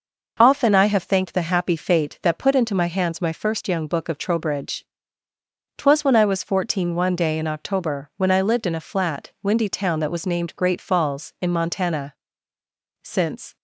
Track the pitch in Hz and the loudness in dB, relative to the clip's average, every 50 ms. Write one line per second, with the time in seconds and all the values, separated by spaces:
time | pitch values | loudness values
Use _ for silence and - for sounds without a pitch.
0 | _ _ _ _ _ _ _ - 226 254 285 - - 220 202 190 196 208 202 190 | _ _ _ _ _ _ _ 4 4 4 6 4 2 4 4 4 4 4 2 0
1 | - _ 196 185 190 - _ 180 165 160 180 175 - - 170 160 - - 180 165 | 0 _ 0 0 0 0 _ -4 -2 0 0 0 2 0 -2 -2 2 2 2 2
2 | 151 147 - _ - 175 165 _ - 269 277 269 240 - 202 185 175 170 160 190 | 2 -2 -6 _ 0 0 0 _ 0 2 2 2 2 2 0 0 0 0 -2 -2
3 | 180 170 165 - 180 165 160 - - 214 220 - - - 175 165 156 147 - 165 | -2 -2 -2 -2 -2 -4 -4 -2 -4 -4 -4 -2 -4 -2 -2 -2 -2 -2 -2 -2
4 | - - 156 _ - - 170 165 160 156 147 143 143 - - - _ _ _ _ | -2 -4 -6 _ -2 -2 -2 -2 0 -2 -2 -2 -4 -8 -10 -10 _ _ _ _
5 | _ _ _ _ _ _ _ _ _ _ _ _ _ _ _ - - 277 302 302 | _ _ _ _ _ _ _ _ _ _ _ _ _ _ _ 0 2 2 2 4
6 | - 277 254 220 214 202 190 190 - - 196 190 - - - 196 175 175 170 170 | 2 2 4 4 4 2 0 -4 -2 -2 -2 -2 -2 -2 -4 -2 -2 -2 -2 0
7 | 180 185 185 165 170 160 156 160 156 160 156 156 _ - 196 190 165 165 147 139 | 0 0 0 0 0 -2 0 -2 -2 -4 -6 -6 _ -4 -4 -2 -2 -2 -4 -4
8 | 147 _ _ - 190 185 185 190 190 202 233 240 - 180 165 160 - - - 196 | -8 _ _ -2 0 2 2 2 2 0 0 0 0 -2 -4 -4 -8 -4 -4 -2
9 | 185 170 147 - - - _ _ - 196 214 226 226 190 - - 208 185 165 156 | -2 -2 -4 -6 -10 -16 _ _ -2 0 0 2 0 -2 -2 -2 -2 -2 0 0
10 | 156 - - 165 - 185 175 175 170 170 - - 185 180 185 - - - 190 175 | -2 -2 -4 -4 -2 -2 -2 -2 -2 -6 -2 0 0 0 0 -2 -2 0 0 0
11 | 160 147 139 139 - - _ _ - 175 175 170 165 170 - - 185 175 165 147 | 2 0 -2 -6 -10 -16 _ _ -4 -2 0 -2 -2 -4 -2 -4 -2 -2 -2 -4
12 | 139 143 _ _ _ _ _ _ _ _ _ _ _ _ _ _ _ _ _ _ | -6 -8 _ _ _ _ _ _ _ _ _ _ _ _ _ _ _ _ _ _
13 | _ - - 196 170 156 - - - - _ _ | _ -6 -2 0 0 0 -2 -8 -14 -20 _ _